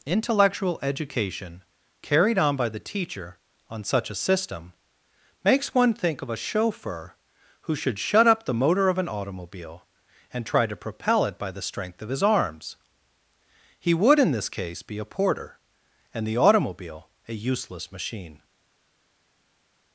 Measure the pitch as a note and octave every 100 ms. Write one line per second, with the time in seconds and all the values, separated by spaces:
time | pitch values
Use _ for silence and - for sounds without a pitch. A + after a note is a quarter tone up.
0 | - G3+ A3+ G#3+ G3 - F#3 E3+ C#3 C#3
1 | C#3+ - G2 - F2+ F2 _ _ _ _
2 | - D3+ G#3 G#3 D3+ C#3 A#2 G#2 - G3+
3 | F3 G2+ F2 - _ _ _ A2+ G#2 B2+
4 | - G#2 - F#3+ - F2 E2+ _ _ _
5 | _ _ _ _ F#3+ A#3 - B3+ B3 -
6 | F3 C3+ B2 A2 - G#3+ A3+ - G#2+ E2+
7 | D#2+ _ _ _ _ _ - D3+ C3+ G2+
8 | - G#3+ A#3 A3+ - A#2 C3+ F#3+ F#3+ F3+
9 | F3+ G#2 G2 F#2+ F2 F#2 E2 E2 _ _
10 | _ _ _ B2 A2+ C#3 A2 G#2 A#2 -
11 | - A3+ A#2+ F#2 G2 F#2 - - F2+ -
12 | A2 C#3 G3+ G#3 F#2 D#2 - - _ _
13 | _ _ _ _ _ _ _ _ F3 E3
14 | G#3+ D4 A3 A2+ - - F2 E2+ - G#2
15 | G#2+ - G3 - D2 - _ _ _ _
16 | _ A#2 A2 A2+ E3 G#3+ B2 F2+ F2 D#2
17 | - _ - A2+ A2+ C3 - F2 - F#2
18 | - G#2+ F2 D2+ _ _ _ _ _ _
19 | _ _ _ _ _ _ _ _ _